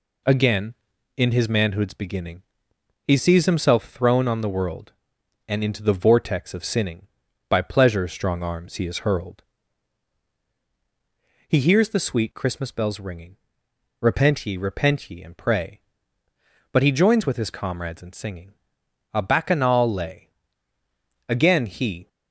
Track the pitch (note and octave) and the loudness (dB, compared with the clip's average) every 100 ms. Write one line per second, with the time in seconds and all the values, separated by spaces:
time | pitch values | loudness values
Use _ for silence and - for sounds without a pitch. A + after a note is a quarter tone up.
0 | _ _ - C3+ B2+ G2+ A2 - _ _ | _ _ 0 2 2 0 -4 -14 _ _
1 | _ - B2 A#2+ A2+ G#2+ G#2+ G2 G2+ - | _ -2 0 2 2 2 0 0 -4 -4
2 | F#2+ G2 E2+ F2 _ _ _ _ _ _ | -8 -6 -8 -14 _ _ _ _ _ _
3 | - C#3 - F3+ F#3 E3 - A#2+ - - | 0 2 4 4 4 2 4 2 0 -2
4 | B2 B2 B2+ A2+ G#2+ F#2+ F2+ F2+ G2 _ | 2 2 0 -2 -2 -2 -4 -6 -14 _
5 | _ _ _ _ - G#2+ G#2+ G2+ G#2+ F#2+ | _ _ _ _ -8 -4 -2 -2 0 2
6 | A2 A#2 - F#2 - F2+ - A#2+ F#2+ E2 | 4 4 2 -8 -6 -12 -4 -4 -4 -8
7 | _ _ _ _ _ F#2 - - B2+ G2+ | _ _ _ _ _ 0 2 4 4 4
8 | F2+ - F#2+ F2 E2+ E2+ F2 - F2 E2+ | -4 -4 -4 -4 -6 -8 -10 -8 -6 -4
9 | G#2+ F#2 F2 - _ _ _ _ _ _ | -2 -2 -4 -18 _ _ _ _ _ _
10 | _ _ _ _ _ _ _ _ _ _ | _ _ _ _ _ _ _ _ _ _
11 | _ _ _ _ _ D3+ C3 G#3 A3 G3 | _ _ _ _ _ 2 4 4 2 -2
12 | - A#2+ A2 - B2+ - C3 - G#2+ G#2 | -2 -2 -2 -4 -6 -4 -8 -4 -4 -6
13 | F#2+ F2 E2+ F#2+ _ _ _ _ _ _ | -12 -12 -16 _ _ _ _ _ _ _
14 | A#2 - C#3+ D3 - F#2 G2 - C#3+ C#3+ | 0 4 2 2 -4 -4 -4 0 0 0
15 | - F2 E2+ - - G#2 E2 - _ _ | -8 -16 -16 -6 -2 0 -2 -12 _ _
16 | _ _ _ _ _ _ _ B2+ C#3+ C3+ | _ _ _ _ _ _ _ 2 2 4
17 | F#3+ A#3 D3+ A#2+ A2 - F#2+ F2 F2 D#2+ | 4 4 0 -4 -6 -6 -8 -6 -8 -10
18 | F2+ - A2+ F2 F#2 _ _ _ _ _ | -16 -12 -10 -12 -18 _ _ _ _ _
19 | _ A2 F#2+ C#3+ - E3 B2+ B2 A#2+ G2 | _ -6 0 -2 0 0 2 4 2 0
20 | F2+ E2+ _ _ _ _ _ _ _ _ | -6 -10 _ _ _ _ _ _ _ _
21 | _ _ - B2 D#3+ F3 A2+ - A#2+ F2 | _ _ -8 0 2 2 -2 -4 -6 -6
22 | - _ _ | -16 _ _